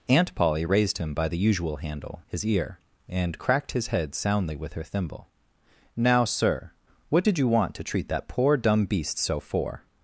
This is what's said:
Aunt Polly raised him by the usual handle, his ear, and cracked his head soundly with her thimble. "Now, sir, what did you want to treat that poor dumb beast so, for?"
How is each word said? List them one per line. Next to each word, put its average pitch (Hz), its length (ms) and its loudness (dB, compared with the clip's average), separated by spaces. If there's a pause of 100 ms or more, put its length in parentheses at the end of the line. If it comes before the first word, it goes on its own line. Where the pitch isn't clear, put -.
Aunt 156 240 4
Polly 80 320 2
raised 98 320 2
him 78 160 -4
by 80 140 0
the 82 100 -2
usual 87 380 2
handle, 73 520 -10
his 87 160 -6
ear, 95 360 0 (280)
and 90 300 -2
cracked - 360 -2
his 120 140 -2
head 78 280 -2
soundly 95 400 -2
with 76 180 -8
her 82 80 -6
thimble. 90 480 -6 (680)
"Now, 123 300 4
sir, - 460 0 (380)
what 170 160 2
did 190 140 2
you 131 120 2
want 110 260 2
to - 80 -10
treat 92 240 -4
that - 220 -4
poor 139 260 2
dumb 107 300 2
beast 87 320 -2
so, 76 240 -2
for?" - 420 -4 (200)